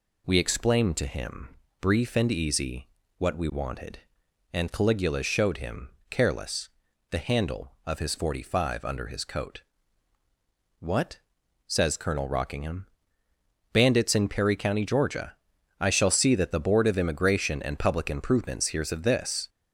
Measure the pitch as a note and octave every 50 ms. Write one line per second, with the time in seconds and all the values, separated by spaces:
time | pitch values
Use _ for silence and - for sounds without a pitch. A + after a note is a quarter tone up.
0 | _ _ _ _ _ - F#2 F2+ E2 - - - - A#2 A#2 A#2+ A#2 F#2+ D#2 -
1 | D2 C#2 - C#2+ B1 - - - - - - _ _ _ _ _ - F#2 G2+ A2+
2 | B2 - - A#2 A#2 A#2 A2 E2 E2 D2+ C#2+ - C#2 B1+ B1 B1+ - _ _ _
3 | _ _ _ _ F2+ F2 D#2+ E2 E2+ D2+ C#2 C#2+ C#2 B1+ A#1 - - - - -
4 | _ _ _ _ _ _ _ _ _ _ - F2 E2+ E2 - - G#2 A2 A2+ F#2+
5 | F2+ E2 C#2+ C#2 C2+ - - - G#2+ G2+ E2 - - A#1+ A1 A1+ A#1+ - - _
6 | _ _ - - B2 G2 C2 G#1+ G1+ - - - - - _ _ _ _ _ _
7 | _ _ - E2 - - B2 A#2+ G#2 D2 A#1+ G1+ - - _ _ _ E2 D#2+ -
8 | E2 D2 - - F2+ D#2+ C2+ C2 B1+ - - F#2 E2 C2+ A#1+ A1+ - - C#2 B1
9 | A#1 - - - - - - D#2 B1+ G1+ _ - _ _ _ _ _ _ _ _
10 | _ _ _ _ _ _ _ _ _ _ _ _ _ _ _ _ - D#2+ F2+ B2
11 | E3+ - - _ _ _ _ _ _ _ _ _ _ _ - - F2 D#2 D2 -
12 | - F2 D#2 C#2+ C#2 C2 C2+ C2 B1+ - - C#2+ C#2+ D#2+ E2+ F#2+ F#2+ _ _ _
13 | _ _ _ _ _ _ _ _ _ _ _ _ _ _ _ A2 A#2+ C3 A#2+ A#2
14 | A2+ - - A2 G2+ G2 - - G2+ G#2 G#2 - - G#2 G2+ G#2+ G#2 - A2+ C3+
15 | C#3+ - - - - - - _ _ _ _ _ _ _ _ _ F2 G2 F2+ -
16 | G#2 F#2+ - - - C3+ B2+ F#2 F2 - - E2 D2+ F#2+ G2+ A2 A2 A2 F#2+ F#2+
17 | F2 E2 D#2 - F2 F#2+ G2 F#2 - - D#2 C#2 - C2 D2 - - G2 D#2+ E2
18 | - - D2+ C#2+ - - B2+ A#2+ - - B1+ - - - - D#2 D2+ - E2 D#2+
19 | E2+ A#2 B2+ - - - - - - - _ _ _ _